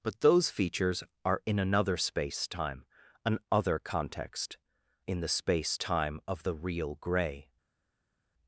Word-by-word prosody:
But 110 -2 -4
those 170 +2 +8
features 90 -1 0 0.2
are - - +2
in 105 -2 +1
another 95 -1 +3
space 70 -3 0
time, 70 -6 -5 0.4
an - - +2
other - - +3
context; - - -4 0.5
in 90 -2 -3
the 85 - -2
space 80 0 +2
time 80 -2 -1
of 95 -1 -4
the 90 -3 -2
"real" 85 -2 -4
grey. 85 -6 -2
90 Hz, 135 wpm, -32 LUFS, 75-95 Hz, 0.5 s, those